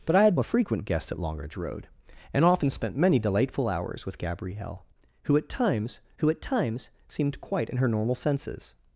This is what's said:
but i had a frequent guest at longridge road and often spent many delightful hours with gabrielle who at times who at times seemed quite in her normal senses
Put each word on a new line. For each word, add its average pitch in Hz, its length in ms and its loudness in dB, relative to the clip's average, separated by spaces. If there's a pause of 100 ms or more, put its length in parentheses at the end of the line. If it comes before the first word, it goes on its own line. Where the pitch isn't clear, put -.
but 160 100 2
i 202 80 8
had 208 140 6
a 123 40 4
frequent 117 420 2
guest - 260 -2
at 80 80 -4
longridge 78 380 -6
road 85 320 -6 (440)
and 147 120 4
often 175 260 4
spent 101 260 -4
many 160 220 4
delightful 110 500 0
hours 90 380 -4
with 95 120 -10
gabrielle 90 680 -8 (400)
who 143 120 2
at 151 120 0
times 120 520 -2 (180)
who 151 120 2
at 160 120 -2
times 123 500 -2 (180)
seemed 143 320 -2
quite 151 300 -4
in 127 80 -4
her 127 100 2
normal 113 260 2
senses - 600 -4 (220)